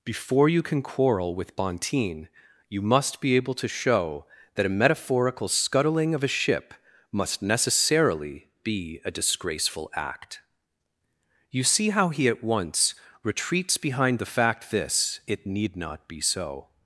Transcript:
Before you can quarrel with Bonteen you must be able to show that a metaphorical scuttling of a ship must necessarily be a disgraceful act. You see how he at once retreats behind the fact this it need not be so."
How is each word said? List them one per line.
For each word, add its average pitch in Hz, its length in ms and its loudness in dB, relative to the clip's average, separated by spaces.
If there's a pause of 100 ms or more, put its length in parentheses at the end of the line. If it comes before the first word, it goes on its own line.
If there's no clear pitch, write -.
Before 131 460 2
you 170 140 2
can 147 180 -2
quarrel 98 540 2
with 90 200 -8
Bonteen 90 720 -2 (420)
you 101 120 -4
must 123 400 2
be 131 140 2
able 127 200 2
to - 120 -4
show 87 580 0 (300)
that 101 100 0
a 98 40 2
metaphorical 127 760 2
scuttling 156 680 0
of 139 80 -2
a 139 40 0
ship - 460 -2 (380)
must 101 300 -2
necessarily 98 1080 2 (140)
be 90 420 -4
a 92 60 -2
disgraceful 80 840 -4
act. - 480 -8 (1080)
You 127 120 -2
see 214 260 2
how 196 200 2
he 135 180 2
at 117 160 0
once 107 520 0 (280)
retreats 175 540 -2
behind 127 420 0
the - 60 -2
fact - 460 0
this - 560 -2
it 104 180 -4
need 98 300 -2
not 80 320 -8
be 80 140 -12
so." 73 500 -4 (140)